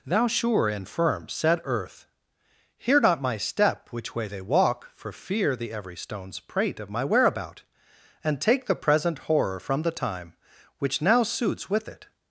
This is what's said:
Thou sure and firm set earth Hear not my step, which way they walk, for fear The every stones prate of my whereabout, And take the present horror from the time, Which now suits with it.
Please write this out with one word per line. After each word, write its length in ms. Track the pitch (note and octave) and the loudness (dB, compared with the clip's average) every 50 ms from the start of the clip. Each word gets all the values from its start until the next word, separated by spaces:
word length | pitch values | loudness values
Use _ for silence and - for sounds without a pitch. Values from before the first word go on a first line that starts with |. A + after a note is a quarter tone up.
| _ | _
Thou 220 | B2+ D3+ G#3+ A#3+ | 0 2 2 2
sure 400 | A3+ - - - A#3+ A#3 F3+ A#2 | 2 0 0 0 2 4 4 2
and 200 | G#2+ G#2 G2+ F#2+ | 2 0 -2 -6
firm 420 | - - - E3+ D#3 G#2+ F2 - - | -6 -2 0 2 2 0 -2 -6 -10
set 320 | - - - D#3+ E3+ E3 - | -6 0 2 2 2 2 0
earth 440 | C#3+ B2+ G#2+ F#2 - - - - _ _ _ _ _ _ _ _ _ _ _ _ _ _ | -4 -4 -4 -4 -6 -14 -20 -20 _ _ _ _ _ _ _ _ _ _ _ _ _ _
Hear 220 | _ - - C4+ D4 | _ 0 2 4 4
not 220 | A#3 G3 E3+ C3+ | 6 4 2 2
my 160 | C#3 B2+ A#2 | 0 -2 -2
step, 520 | G#2 - - - - G#3 F3 G#2 - _ - | -2 -6 -6 0 2 2 2 2 -2 _ -10
which 240 | - A#2 A2+ - - | -10 -8 -8 -6 -4
way 120 | A#2+ A2 | -4 -4
they 140 | G2 G2+ F#2+ | -4 -6 -8
walk, 480 | F#2+ G2 C3 F3 F#3 C3 A#2 - - - _ | -4 2 2 4 4 4 0 -2 -8 -20 _
for 180 | _ - G#2 | _ -10 -10
fear 440 | F#2 - - - F#3+ A3+ G3+ D3+ C3 | -10 -10 -6 -4 -2 0 2 0 0
The 160 | G#2 A#2 G#2+ | -2 -4 -6
every 240 | A2 G#2+ G2 F#2 F2 | -6 -8 -8 -8 -12
stones 440 | - - - A2+ G2+ F#2 F#2+ F#2+ - | -12 -10 -8 -8 -8 -8 -10 -12 -14
prate 400 | _ - - F#3+ A3 F3 A#2+ - | _ -4 -2 0 0 0 -2 -6
of 100 | G#2+ G2 | -8 -6
my 160 | G#2 A#2 C3 | -4 -4 -2
whereabout, 560 | D3+ G3 B3+ C4 G3+ - G#2+ F2+ D#2+ - - _ _ _ _ _ _ _ _ _ _ _ _ _ | 0 2 4 4 2 2 0 -8 -8 -12 -18 _ _ _ _ _ _ _ _ _ _ _ _ _
And 180 | D#3 D3+ C#3 | -2 -2 2
take 240 | - G#3+ C4 C4+ - | 4 2 2 2 2
the 100 | - F3 | -2 -4
present 440 | - - - D3 D#3 D3 F3 D#3 - | 0 2 2 2 2 2 -2 -4 -4
horror 400 | - - D#3+ D3 A#2+ F#2+ F#2+ F#2 | -2 0 2 2 2 0 -2 -6
from 240 | - - C3+ D3+ D#3+ | -2 -2 -2 0 0
the 80 | E3 | -2
time, 440 | D#3+ - C3+ A2 F#2+ F2+ F2 E2+ _ _ _ _ _ _ _ _ _ _ | -2 -2 -4 -4 -4 -6 -10 -12 _ _ _ _ _ _ _ _ _ _
Which 220 | C#3 C#3 - - | -4 -4 -2 0
now 200 | D3+ F3+ A3+ B3 | 2 4 4 4
suits 480 | A#3 - - - B3 G3 B2 - - - | 2 0 -2 -2 -2 -2 -2 -2 -4 -2
with 180 | F#3+ A3 - | -2 -2 -2
it. 200 | - - - - _ _ _ _ _ | -6 -16 -16 -20 _ _ _ _ _